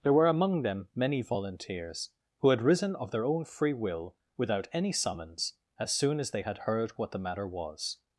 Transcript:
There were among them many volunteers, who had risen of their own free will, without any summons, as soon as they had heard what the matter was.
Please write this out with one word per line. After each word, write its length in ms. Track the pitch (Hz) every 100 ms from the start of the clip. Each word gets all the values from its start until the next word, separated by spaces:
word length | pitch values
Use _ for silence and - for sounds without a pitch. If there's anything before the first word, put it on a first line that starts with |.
There 100 | 143
were 140 | 143 165
among 360 | 160 190 175
them 240 | 113 98 92
many 260 | - 131 139
volunteers, 880 | 113 101 98 92 - 90 85 82 - _ _ _
who 100 | 135
had 140 | 127
risen 320 | 123 175 196
of 160 | 190 -
their 120 | 113
own 220 | 123 165
free 280 | 156 - 151
will, 420 | 139 95 82 87 _ _
without 320 | - 123 101 -
any 180 | 165 196
summons, 640 | - - 85 80 82 - _ _ _
as 140 | 110
soon 260 | - 143 151
as 120 | 135
they 100 | 131
had 200 | 113 98
heard 320 | - 113 113
what 200 | - 107
the 60 | 101
matter 300 | 92 92 98
was. 500 | 90 78 76 - - _